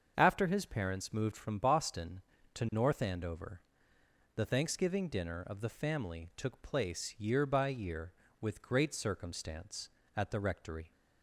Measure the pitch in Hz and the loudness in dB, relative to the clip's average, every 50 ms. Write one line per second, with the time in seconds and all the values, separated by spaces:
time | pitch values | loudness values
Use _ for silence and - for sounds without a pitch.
0 | _ _ _ - 151 180 - - 202 170 190 208 - - - 110 98 92 95 95 | _ _ _ 6 6 6 8 6 2 2 2 0 -2 -2 -2 0 0 0 -2 -2
1 | - - - 110 110 107 104 - - 110 107 98 - 127 147 - - - - 95 | -6 -4 0 0 0 0 -2 -4 -6 -4 -2 2 4 4 4 4 2 -2 -4 -6
2 | 82 85 90 92 - _ _ _ - - _ - 123 113 - 110 117 143 - - | -6 -6 -10 -12 -14 _ _ _ -20 -16 _ -2 -2 0 2 4 4 4 2 2
3 | 131 98 90 87 87 85 82 82 87 87 92 - _ _ _ _ _ _ _ _ | 0 -2 -2 -2 -4 -4 -6 -6 -8 -12 -12 -14 _ _ _ _ _ _ _ _
4 | _ _ _ _ _ _ _ - 107 - 127 127 160 160 - - 190 175 180 202 | _ _ _ _ _ _ _ -2 0 2 2 2 2 0 0 0 0 2 2 0
5 | 190 160 - 98 87 85 85 85 90 - 104 98 113 113 - - - 151 156 147 | -2 0 -2 -2 -2 -2 -4 -4 -6 -6 -6 -4 -4 -6 -4 -2 -2 -2 0 -2
6 | 113 87 82 82 82 85 _ - - 131 - - - - - 143 107 90 85 - | -2 -4 -6 -8 -10 -12 _ -4 -4 -4 -4 -6 -10 -4 -2 0 0 0 -2 -6
7 | - - - - 104 107 120 139 147 135 139 135 135 139 135 120 104 90 80 78 | -6 -8 -8 -4 0 2 2 2 2 4 4 2 2 2 -2 -4 -4 -4 -4 -4
8 | 82 87 - _ - - _ _ - 107 - - - - 123 127 151 156 - - | -6 -8 -14 _ -20 -20 _ _ -4 -4 -4 -4 -6 2 4 4 4 4 0 -4
9 | - 110 90 - - 87 85 - - 80 78 78 87 - - - - - _ _ | -2 -2 -2 -2 -6 -8 -8 -6 -6 -6 -8 -8 -10 -10 -10 -10 -10 -12 _ _
10 | _ _ _ 107 101 - - 104 98 98 90 - - - 80 80 78 - _ _ | _ _ _ -2 -2 0 -2 0 0 0 -2 -2 -6 -8 -8 -8 -8 -12 _ _
11 | _ _ _ _ | _ _ _ _